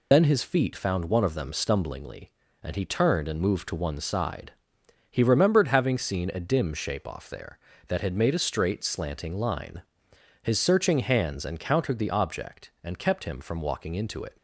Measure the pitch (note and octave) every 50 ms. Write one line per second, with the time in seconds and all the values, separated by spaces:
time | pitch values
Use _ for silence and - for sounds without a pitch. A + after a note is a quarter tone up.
0 | _ _ C3+ D#3 E3+ D3 D3 B2+ - - - F3+ D3 D3 - - - G2 F#2 F#2
1 | E2+ E2 G#2 A#2 G#2+ F2 D#2 D#2 C#2 C2 D#2+ - - - A2 G2+ E2+ C#2+ C#2 C#2
2 | C#2 B1 A1 - - _ _ _ _ _ _ _ - D#2 - G2+ F#2+ - - -
3 | F3 F3 G#2+ E2 D2 D#2 D#2 D#2+ F2 G2+ G2+ E2+ - - - D#2+ F2 D#2+ D2 D2
4 | - - - F#2+ E2 - - - - - _ _ _ _ _ _ _ _ _ _
5 | _ _ - - A#2+ A#2+ B2+ C3 F#3 G#3 G#3+ A3 F#3+ B2 C3 C3+ B2 C3 B2+ B2+
6 | - - G2+ F2+ F2+ F2+ - F#2+ F2 F2+ C3 C3+ G#2 E2 D2 - - - C#2 C#2
7 | _ A1+ - - - - - - - - - _ _ - - - _ - F2+ E2+
8 | G2+ F#2+ F2+ G2 A2+ B2+ D3+ F3 - - - A2 F#2+ F2+ G#2 - - - - -
9 | E2 C#2+ D2 - - D#2+ F2 G2 A#2 A#2+ F2+ - - E2 - F2+ - _ _ _
10 | _ _ - _ _ _ _ _ _ - A2+ - - - E3+ F#3 - - E3 C#3
11 | A2 - C3 A2+ F2 D2+ C#2 C#2 - C2+ E2 E2 - - C#3 E3 D#3 - C3 G#2+
12 | A2 - - G#2 G2 D#2 - - - - - - - - _ _ - E2 F#2+ -
13 | - F#3 F#3+ - - - C#2+ B1 - - E2+ E2 D2+ D2+ C2+ - - D#2+ E2 F#2+
14 | A2 G#2+ - - - - _ _